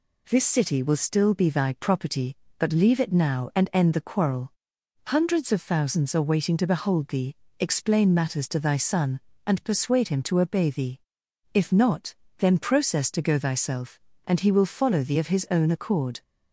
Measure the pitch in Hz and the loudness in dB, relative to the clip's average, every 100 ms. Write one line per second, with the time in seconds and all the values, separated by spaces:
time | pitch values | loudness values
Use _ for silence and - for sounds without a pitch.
0 | _ _ - 247 - - 190 139 131 151 | _ _ 0 0 2 0 0 -2 0 -2
1 | - 202 208 202 175 143 135 131 - 185 | 0 0 2 2 2 2 -2 -2 -2 -2
2 | 160 135 127 - - _ 160 156 208 247 | -2 -4 -6 -8 -20 _ 0 4 4 2
3 | 233 180 151 127 123 190 190 185 175 156 | 2 2 2 -2 -2 -2 0 2 2 0
4 | - - 151 127 127 _ _ _ _ _ | -4 -2 -2 -2 -8 _ _ _ _ _
5 | - 302 339 339 - 202 - 160 143 175 | -4 0 0 0 0 -4 0 -2 0 0
6 | 139 165 147 160 160 165 175 180 208 175 | 0 0 0 -2 0 -2 0 -2 0 -2
7 | 139 135 127 - - _ 165 - - 214 | -2 -4 -6 -10 -20 _ -4 -2 0 2
8 | 202 170 165 151 135 160 151 143 - 185 | 4 2 0 -4 -4 -2 0 0 0 0
9 | 139 131 - - - 196 - 202 - 254 | -2 -4 -10 -12 -4 -4 -2 -4 0 0
10 | 233 139 - 180 175 196 165 139 127 131 | 0 -4 0 0 0 0 -2 -2 -6 -8
11 | _ _ _ _ _ 202 170 185 247 165 | _ _ _ _ _ -2 2 4 4 0
12 | - - - _ 185 185 - 269 277 156 | -8 -18 -20 _ 2 2 2 0 2 -2
13 | 131 - 156 147 135 131 - 127 123 - | -2 -2 0 0 0 -4 -4 -6 -8 -16
14 | - _ - 180 202 196 190 - 269 175 | -20 _ -2 0 2 2 0 0 0 0
15 | 127 143 160 190 - 175 160 165 - 185 | 0 -2 0 -2 0 0 2 0 -2 -2
16 | 131 120 _ _ _ | -2 -8 _ _ _